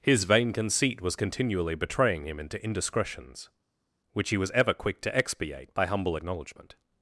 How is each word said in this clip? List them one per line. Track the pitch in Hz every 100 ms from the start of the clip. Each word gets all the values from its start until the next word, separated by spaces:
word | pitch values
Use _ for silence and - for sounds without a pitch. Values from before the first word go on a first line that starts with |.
His | - 127
vain | 92 110 120
conceit | 110 110 - 135 110
was | 90
continually | - 95 - 127 92 82
betraying | 80 82 - 123 82
him | 73 73
into | 78 104
indiscretions, | 110 98 - 117 101 - 65 - - _ _ _ _ _ _
which | 104 98
he | 101
was | 95
ever | 120 120
quick | - 104 -
to | 110 -
expiate | - - 80 69 67
by | -
humble | 90 98 90
acknowledgment. | 80 85 90 71 - - - _ _